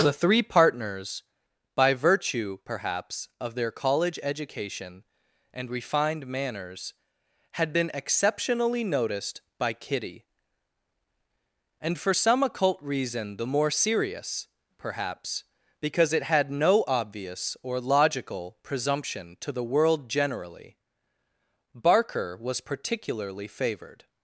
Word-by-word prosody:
The 145 -1 +5
three 180 +10 +5
partners, 110 - +3 0.5
by 135 0 +7
virtue, 125 - +2
perhaps, - - -5
of 120 -1 -6
their 120 -1 -1
college 145 +8 0
education 105 -10 -6 0.5
and 125 -1 -7
refined 150 +4 -1
manners, 110 -9 -6 0.6
had 165 -1 -1
been 170 +1 +2
exceptionally 235 - +2
noticed 120 - -2 0.2
by - - +1
Kitty. - - -6 1.5
And 165 +2 -3
for 195 -1 +2
some 235 +7 +5
occult 190 - +1
reason 125 -7 -3
the 115 +3 -4
more 145 +3 +2
serious, 220 - +1 0.3
perhaps, - - -5 0.4
because 155 +1 +3
it - - +3
had 150 -3 +3
no 155 +10 +4
obvious 105 -7 -3
or 125 0 -3
logical 130 - +1
presumption 135 -10 -3
to 145 - -4
the 125 -3 -4
world 150 +2 +3
generally 130 -9 -3 1.0
Barker 145 - +3
was 125 +3 -3
particularly 110 - -5
favored. - - -5
140 Hz, 110 wpm, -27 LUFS, 115-165 Hz, 1.5 s, by